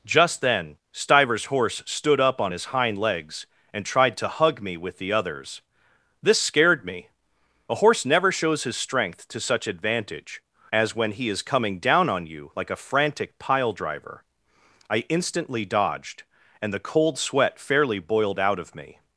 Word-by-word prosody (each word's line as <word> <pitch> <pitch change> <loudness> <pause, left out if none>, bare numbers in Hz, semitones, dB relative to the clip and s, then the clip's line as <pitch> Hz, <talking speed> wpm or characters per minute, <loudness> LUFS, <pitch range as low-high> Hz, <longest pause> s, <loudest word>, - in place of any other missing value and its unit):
Just 170 0 +4
then 85 - 0
Stiver's 120 -7 +4
horse 135 -1 -1
stood 145 -2 +1
up 130 -1 +3
on 95 -3 -2
his 90 - -7
hind 125 -6 -1
legs 80 -8 -3 0.3
and 105 -1 -6
tried 130 0 +3
to - - -3
hug 160 -7 +1
me 90 -4 -7
with 90 +2 -10
the 95 +2 -5
others. 110 0 -4 0.6
This - - +5
scared 155 - +4
me. 90 0 -10 0.6
A - - -2
horse 220 - +5
never 180 +7 +4
shows 160 -3 0
his 120 -4 -5
strength - - -3
to - - -9
such - - -1
advantage 110 +5 -5 0.3
as 110 -1 +1
when 110 -2 -1
he 115 +2 -4
is 95 - -3
coming 110 -9 -2
down - - +4
on 90 -3 -3
you 75 -3 -16
like - - -6
a - - -3
frantic 145 +2 -2
pile 130 -5 0
driver. - - -9 0.7
I 110 +2 0
instantly 160 - -2
dodged, - - -2 0.4
and 105 -1 -4
the 100 - -4
cold 160 0 0
sweat 135 - +1
fairly 140 -8 +1
boiled 100 +2 -1
out 100 -1 +1
of 85 - -14
me. - - -17
115 Hz, 170 wpm, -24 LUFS, 100-140 Hz, 0.7 s, This